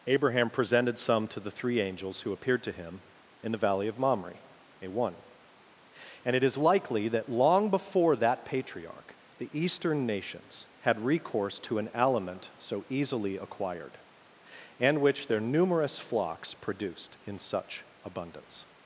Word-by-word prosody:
Abraham 125 Hz, -3 st, +4 dB
presented 120 Hz, 0 st, +2 dB
some 115 Hz, -3 st, +2 dB
to -, -, -9 dB
the 105 Hz, 0 st, -9 dB
three 120 Hz, +1 st, -1 dB
angels 95 Hz, -1 st, -4 dB
who -, -, -4 dB
appeared 125 Hz, +6 st, 0 dB
to -, -, -4 dB
him 90 Hz, +1 st, -13 dB, 0.4 s
in 110 Hz, -, -4 dB
the 115 Hz, -, -1 dB
valley 100 Hz, 0 st, +1 dB
of 110 Hz, -, -5 dB
Mamre; 120 Hz, -10 st, 0 dB, 0.4 s
[A 95 Hz, -, -10 dB
one] 100 Hz, -2 st, -2 dB, 1.1 s
and 125 Hz, 0 st, +2 dB
it 130 Hz, -, +3 dB
is 135 Hz, -1 st, +3 dB
likely, 140 Hz, -, +3 dB
that 115 Hz, +3 st, -1 dB
long 180 Hz, -, +5 dB
before 195 Hz, -3 st, +3 dB
that 115 Hz, -, +2 dB
patriarch, 130 Hz, -1 st, -7 dB, 0.2 s
the -, -, -9 dB
eastern 170 Hz, -4 st, 0 dB
nations 100 Hz, -5 st, -6 dB
had -, -, +2 dB
recourse 115 Hz, -, -1 dB
to -, -, -3 dB
an 105 Hz, +2 st, -3 dB
aliment 115 Hz, -7 st, 0 dB
so 100 Hz, -, -6 dB
easily 130 Hz, -8 st, -1 dB
acquired, -, -, -8 dB, 0.8 s
and 140 Hz, +4 st, +4 dB
which 140 Hz, 0 st, +3 dB
their 110 Hz, -4 st, +2 dB
numerous 155 Hz, +6 st, +2 dB
flocks -, -, -3 dB
produced -, -, -7 dB
in -, -, -9 dB
such -, -, -5 dB, 0.2 s
abundance. 85 Hz, -3 st, -11 dB
120 Hz, 150 wpm, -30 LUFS, 105-140 Hz, 1.1 s, long